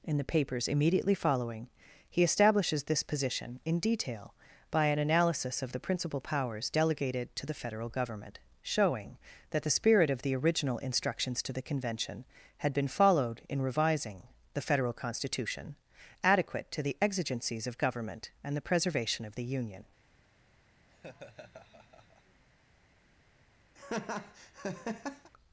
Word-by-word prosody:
In 150 -3 -1
the 140 - 0
papers 130 -5 0
immediately 165 +7 +3
following, 120 - -1 0.4
he 175 - +4
establishes 185 -5 +5
this 155 -1 +2
position 130 -3 -3
in 165 +1 +1
detail 165 - -2 0.4
by 155 -1 +4
an 145 0 +3
analysis 155 -4 +2
of 130 -2 -6
the 125 - -3
principal 170 -6 -2
powers 130 -6 -2
delegated 140 -6 0
to - - -4
the 155 - -4
Federal 115 -4 -6
Government, 115 -3 -5 0.2
showing - - +1 0.3
that 155 - 0
the 155 - -3
spirit 200 0 +6
of 135 -3 -1
the 135 -2 +1
original 140 -4 +1
instructions 130 -1 -1
to 130 - -5
the 130 - -4
Convention 125 -4 -4 0.3
had 145 -1 -1
been 140 0 +1
followed 140 - +4
in 140 -1 -2
revising 130 - 0 0.3
"the - - -1
Federal 130 -4 +1
Constitution" - - -4 0.5
"adequate - - +3
to 150 - -2
the 140 -1 -2
exigencies 130 - 0
of 120 -2 -6
government 115 -3 -3
and 145 +1 -4
the 145 - -3
preservation 160 - +1
of 105 0 -12
the 125 - -5
Union." 120 -6 -5
140 Hz, 125 wpm, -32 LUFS, 120-155 Hz, 0.5 s, spirit